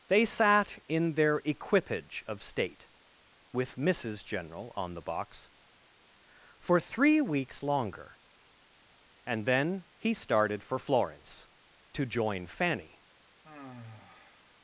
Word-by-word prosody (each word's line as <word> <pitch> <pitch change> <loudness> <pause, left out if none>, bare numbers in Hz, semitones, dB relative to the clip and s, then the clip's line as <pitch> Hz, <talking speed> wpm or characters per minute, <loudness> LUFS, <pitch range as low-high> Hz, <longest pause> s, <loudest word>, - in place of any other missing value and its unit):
They 210 +4 +6
sat 210 -2 +5
in 165 +1 +1
their 150 -1 +4
equipage 150 -4 -1
of - - -7
state, - - -4 0.7
with 125 0 -3
Missus 125 - -1
General 85 -6 -8
on 90 -1 -5
the 85 - -10
box, - - -7 1.1
for 175 0 +4
three 290 - +5
weeks 140 - -2
longer, 140 -10 -3 1.1
and 110 -4 -3
then 160 +9 +2
he 225 0 0
started 105 - +1
for 130 - -3
Florence - - -1 0.5
to 140 - -1
join 110 -7 -2
Fanny. 155 - -2
140 Hz, 105 wpm, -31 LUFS, 110-175 Hz, 1.1 s, They